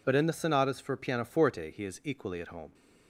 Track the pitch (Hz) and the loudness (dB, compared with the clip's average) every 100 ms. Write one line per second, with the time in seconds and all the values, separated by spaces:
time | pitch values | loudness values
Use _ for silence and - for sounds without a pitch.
0 | - 135 165 - 170 143 135 131 - 127 | 4 4 2 0 2 2 2 -2 -6 -6
1 | - 123 113 160 143 - 78 - 98 90 | -2 -2 0 4 4 2 -10 -6 -8 -6
2 | 151 127 101 87 85 85 78 _ _ _ | -8 -6 -6 -8 -8 -12 -16 _ _ _